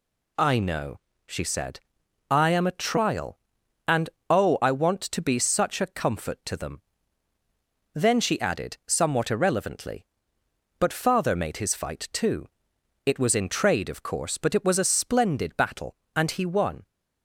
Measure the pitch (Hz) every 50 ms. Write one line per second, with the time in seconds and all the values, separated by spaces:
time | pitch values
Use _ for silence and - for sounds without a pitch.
0 | _ _ _ _ _ _ _ - 160 147 131 117 98 90 82 76 71 69 57 -
1 | _ _ _ _ _ - - - 85 - - - 69 65 - - _ _ _ _
2 | _ _ _ _ _ _ 139 143 156 160 175 175 180 185 180 - - - - 240
3 | 220 208 131 82 71 62 - _ _ _ _ _ _ _ _ _ _ - 165 160
4 | 160 - _ _ _ _ 160 185 202 185 139 - 120 131 135 135 156 170 196 202
5 | - - - - 165 - 127 120 - - - - 202 - - - 196 - _ -
6 | - 147 110 95 - - - _ _ - 92 80 78 71 71 69 _ _ _ _
7 | _ _ _ _ _ _ _ _ _ _ _ _ _ _ _ _ _ _ _ 151
8 | 170 226 240 240 - - 160 - - 95 85 - 62 65 - _ _ - - -
9 | 170 156 143 120 113 - 113 110 165 190 143 101 - 80 65 - - 62 53 -
10 | _ _ _ _ _ _ _ _ _ _ _ _ _ _ _ _ 180 175 - -
11 | - 254 254 233 156 127 92 87 85 78 - - 110 - - - - 71 80 -
12 | - - - - - 214 127 76 - - _ _ _ _ _ _ _ _ _ _
13 | _ 139 135 - 127 120 - 110 98 90 - - - 208 170 110 92 - 71 -
14 | _ - - - 69 - - - - - - 202 - 185 180 185 180 - - -
15 | - _ 240 247 240 202 151 110 95 82 - - 127 - - - 76 64 _ _
16 | _ _ _ 156 160 156 - - 185 175 170 202 185 107 76 65 - _ _ _
17 | _ _ _ _